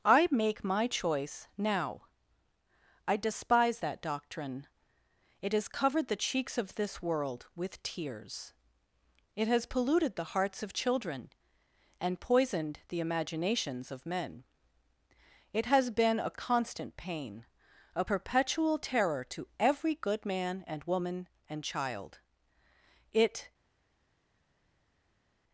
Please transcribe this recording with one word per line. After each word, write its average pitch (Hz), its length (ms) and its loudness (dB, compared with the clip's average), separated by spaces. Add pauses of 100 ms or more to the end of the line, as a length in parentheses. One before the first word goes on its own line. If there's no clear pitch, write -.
I 269 280 8
make 220 320 2
my 208 240 2
choice 151 600 -2 (120)
now. 190 420 0 (1040)
I 202 100 2
despise 233 640 2
that 151 220 -4
doctrine. 143 680 -6 (720)
It 196 100 -2
has 214 160 0
covered 269 400 0
the 202 100 0
cheeks - 400 -4
of 202 180 -4
this - 280 -4
world 147 440 -2 (100)
with 180 260 -8
tears. 120 720 -8 (840)
It 214 140 0
has 240 180 2
polluted 262 480 2
the 165 160 -6
hearts 196 320 0
of 196 100 -10
children, 196 580 -2 (720)
and 180 200 -2
poisoned 190 680 2
the 170 140 -4
imaginations 165 880 -2
of 131 160 -10
men. 127 380 -6 (1080)
It 220 120 0
has 247 260 4
been 226 300 4
a - 100 -2
constant - 640 -2
pain, 139 500 -8 (480)
a 180 120 -2
perpetual 262 760 2
terror 175 520 0
to - 180 -8 (100)
every 285 360 2
good 214 320 -2
man 185 400 -2
and 151 180 -6
woman 180 420 -2 (220)
and 151 160 -8
child. 123 560 -6 (920)
It - 360 2 (2000)